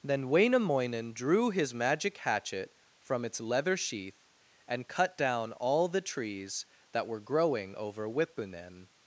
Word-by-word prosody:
Then 135 Hz, -2 st, -1 dB
Wainamoinen 140 Hz, -, +4 dB
drew 160 Hz, -, +3 dB
his 150 Hz, -, 0 dB
magic 150 Hz, +11 st, +1 dB
hatchet -, -, -2 dB, 0.3 s
from 125 Hz, -3 st, -3 dB
its 115 Hz, -, -4 dB
leather 125 Hz, +12 st, +1 dB
sheath, 110 Hz, -, -5 dB, 0.4 s
and 120 Hz, 0 st, -4 dB
cut 185 Hz, +1 st, +1 dB
down 115 Hz, -3 st, +1 dB
all 145 Hz, -, +2 dB
the 195 Hz, +2 st, 0 dB
trees 100 Hz, -, -5 dB, 0.3 s
that -, -, -1 dB
were 110 Hz, -2 st, -6 dB
growing 115 Hz, -, +1 dB
over 105 Hz, +1 st, -7 dB
Wipunen. 95 Hz, -, -5 dB
125 Hz, 140 wpm, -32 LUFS, 110-165 Hz, 0.4 s, Wainamoinen